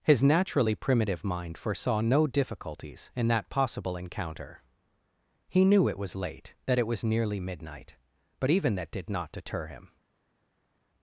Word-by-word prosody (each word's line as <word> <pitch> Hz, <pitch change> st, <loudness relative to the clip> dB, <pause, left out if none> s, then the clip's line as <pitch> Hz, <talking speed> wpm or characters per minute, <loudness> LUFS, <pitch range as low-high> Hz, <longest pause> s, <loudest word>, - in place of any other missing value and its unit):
His 145 Hz, -4 st, +6 dB
naturally 145 Hz, -, +4 dB
primitive 110 Hz, -, +1 dB
mind 90 Hz, -4 st, -4 dB
foresaw 110 Hz, -, 0 dB
no 135 Hz, +7 st, +4 dB
difficulties 120 Hz, -, -4 dB
in 120 Hz, -2 st, +1 dB
that 115 Hz, -2 st, +1 dB
possible 125 Hz, -9 st, -1 dB
encounter. 90 Hz, -2 st, -8 dB, 0.8 s
He 185 Hz, -, +5 dB
knew 195 Hz, -1 st, +6 dB
it -, -, -3 dB
was 100 Hz, -2 st, -4 dB
late, 90 Hz, -3 st, -7 dB
that 125 Hz, -1 st, +2 dB
it 120 Hz, -, +1 dB
was 115 Hz, -1 st, -2 dB
nearly 110 Hz, -2 st, 0 dB
midnight, 85 Hz, -6 st, -10 dB, 0.4 s
but 130 Hz, -, 0 dB
even 165 Hz, -, +3 dB
that 85 Hz, -4 st, -5 dB
did 95 Hz, +1 st, -7 dB
not 90 Hz, -5 st, -4 dB
deter 80 Hz, -, -6 dB
him. 75 Hz, -5 st, -15 dB
110 Hz, 150 wpm, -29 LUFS, 90-130 Hz, 0.8 s, His